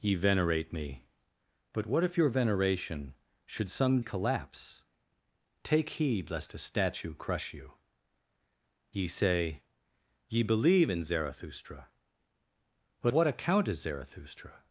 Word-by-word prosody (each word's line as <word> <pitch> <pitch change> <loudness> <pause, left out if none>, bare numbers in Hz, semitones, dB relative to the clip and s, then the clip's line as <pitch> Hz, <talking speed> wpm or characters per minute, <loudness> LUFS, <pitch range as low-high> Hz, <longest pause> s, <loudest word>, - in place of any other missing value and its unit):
Ye 100 -2 +2
venerate 85 -4 +2
me; 70 -6 -7 0.7
but 110 -1 -2
what 135 +10 +1
if 180 0 -1
your 160 -3 +5
veneration 95 - 0 0.3
should 105 -3 -4
some 130 +5 +3
collapse? 100 -6 -4 0.8
Take 155 +1 0
heed 115 - 0
lest - - -5
a - - -9
statue 80 -1 -1
crush - - -4
you! - - -15 1.2
Ye 95 -2 -2
say, 85 -4 +1 0.7
ye 115 +1 +2
believe 160 - +5
in 85 -2 -2
Zarathustra? 80 -4 -5 1.1
But 120 - +2
what 160 +1 +5
account 170 - +1
is 85 - -1
Zarathustra! 70 -3 -9
100 Hz, 120 wpm, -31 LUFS, 85-130 Hz, 1.2 s, your